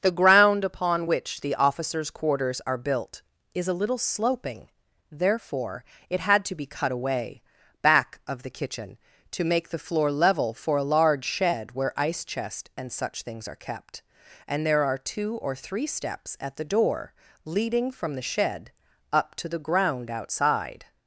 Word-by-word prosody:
The 185 Hz, -2 st, +2 dB
ground 200 Hz, +2 st, +9 dB
upon 175 Hz, -3 st, 0 dB
which 165 Hz, -, -1 dB
the 140 Hz, 0 st, -2 dB
officers' 150 Hz, +2 st, +1 dB
quarters 140 Hz, -6 st, -1 dB
are 130 Hz, 0 st, -1 dB
built 125 Hz, -1 st, -3 dB, 0.3 s
is 180 Hz, 0 st, -3 dB
a 185 Hz, -, +1 dB
little 210 Hz, +8 st, -1 dB
sloping, 240 Hz, +2 st, -1 dB, 0.4 s
therefore 150 Hz, -, -2 dB, 0.3 s
it 185 Hz, 0 st, -1 dB
had 200 Hz, 0 st, +5 dB
to 185 Hz, -, -4 dB
be 145 Hz, -3 st, -7 dB
cut 135 Hz, -1 st, -3 dB
away, 125 Hz, -1 st, -3 dB, 0.4 s
back -, -, +5 dB
of -, -, -7 dB
the -, -, -7 dB
kitchen, -, -, -8 dB, 0.3 s
to -, -, -2 dB
make 170 Hz, 0 st, 0 dB
the 165 Hz, -, -6 dB
floor 155 Hz, -3 st, +1 dB
level 145 Hz, -5 st, +3 dB
for 145 Hz, +4 st, -1 dB
a 140 Hz, -, 0 dB
large 150 Hz, -2 st, +4 dB
shed 170 Hz, -, 0 dB
where 135 Hz, +2 st, -2 dB
ice 160 Hz, +3 st, 0 dB
chest -, -, -7 dB
and 125 Hz, -2 st, -8 dB
such -, -, -4 dB
things 115 Hz, -3 st, -9 dB
are -, -, -10 dB
kept, -, -, -11 dB, 0.4 s
and 150 Hz, +2 st, -2 dB
there 150 Hz, -1 st, +4 dB
are 135 Hz, -1 st, 0 dB
two 210 Hz, +10 st, -4 dB
or 135 Hz, -11 st, -4 dB
three 200 Hz, -, -5 dB
steps -, -, -5 dB
at 140 Hz, 0 st, -8 dB
the 155 Hz, -, -5 dB
door 215 Hz, +8 st, 0 dB, 0.3 s
leading 230 Hz, +9 st, 0 dB
from 175 Hz, -, -5 dB
the 130 Hz, -, -6 dB
shed -, -, -2 dB, 0.4 s
up -, -, +2 dB
to 170 Hz, -, -6 dB
the 170 Hz, 0 st, -4 dB
ground 155 Hz, -7 st, 0 dB
outside. 115 Hz, -2 st, -1 dB
160 Hz, 170 wpm, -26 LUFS, 135-190 Hz, 0.4 s, ground